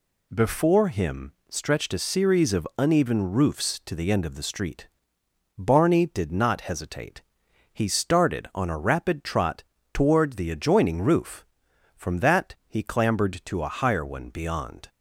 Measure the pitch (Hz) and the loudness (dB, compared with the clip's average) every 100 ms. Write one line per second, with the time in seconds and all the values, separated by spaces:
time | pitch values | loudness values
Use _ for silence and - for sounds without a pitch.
0 | _ _ _ 90 113 - 160 196 208 98 | _ _ _ 0 0 2 4 4 4 0
1 | 85 67 67 _ _ - - 147 - 92 | -2 -2 -10 _ _ -8 -2 -2 0 -4
2 | - 185 190 185 147 95 78 - 143 156 | -2 0 2 4 2 0 -2 -2 2 4
3 | 123 113 95 107 139 - - - - 82 | 4 0 0 2 2 2 -6 -6 -8 -4
4 | 85 104 80 69 71 - 90 - - _ | 0 0 -2 -6 -8 -4 -6 -6 -20 _
5 | _ _ _ _ _ - 95 139 170 170 | _ _ _ _ _ -8 4 4 6 4
6 | 175 - 78 90 120 101 - 82 - - | 2 -2 -2 0 0 0 -4 -8 -10 -14
7 | 57 - _ _ _ _ _ - 104 - | -14 -18 _ _ _ _ _ -6 -2 -2
8 | - 170 160 69 - - 90 78 87 160 | 2 2 2 -2 -8 -6 -4 -2 -2 0
9 | - 151 - 113 85 - _ _ _ - | -2 -4 -2 0 0 -4 _ _ _ 0
10 | 139 160 156 107 85 78 - 208 110 82 | 4 4 2 -2 -6 -2 2 4 4 0
11 | 104 165 - - _ _ _ _ _ _ | 2 2 0 -18 _ _ _ _ _ _
12 | - 87 123 180 - - _ 110 - - | -4 0 2 2 -2 -20 _ -8 -4 0
13 | 113 110 101 87 - 92 73 - 131 95 | 2 2 0 -2 -8 -6 -4 -2 0 0
14 | 71 67 62 82 82 82 64 50 - _ | -4 -10 -12 -8 -6 -6 -8 -14 -20 _